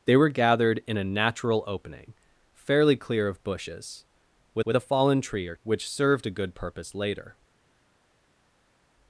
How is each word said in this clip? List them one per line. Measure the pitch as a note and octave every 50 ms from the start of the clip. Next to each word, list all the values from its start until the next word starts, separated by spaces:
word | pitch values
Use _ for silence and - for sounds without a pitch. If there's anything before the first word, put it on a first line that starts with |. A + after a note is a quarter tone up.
| _
They | - A#2+
were | C3+ D#3 D#3
gathered | C3+ B2+ A#2 A#2+ A#2 A2+ A#2 A2+ A2 A2 _
in | - A2
a | G#2 G2
natural | F#2+ G2 G#2 G#2+ A#2 A2+ - - A#2 A2+ A2 -
opening, | G#2 G2 F2+ _ D#2+ D2+ - - - - _ _ _ _ _ _ _ _
fairly | _ _ - C#3 D3 D3+ D3+ C#3
clear | A#2+ - - A#2+ G#2+ G#2
of | G2+ F#2 - _
bushes, | G2+ F#2 F2 - - E2+ D#2+ - - - - _ _ _ _ _ _ _ _ _ _ _
with | A2 A2+
with | A2+ A#2+
a | B2+
fallen | - - C#3 C3 C3+ C#3 C#3 C3+
tree | C3 - - G2+ F2+
or | F2 E2+ -
which | _ A2 A2 G2 - -
served | - - C#3+ C#3 C#3+ B2 -
a | A2+ F#2
good | G#2 G2 F2+ -
purpose | - - F2+ - F2+ E2+ - -
later. | G2 G2+ G#2 G2 - - F#2+ - _ _ _ _ _ _ _ _ _ _ _ _ _ _ _ _ _ _ _ _ _ _ _ _ _ _ _ _ _ _ _ _ _ _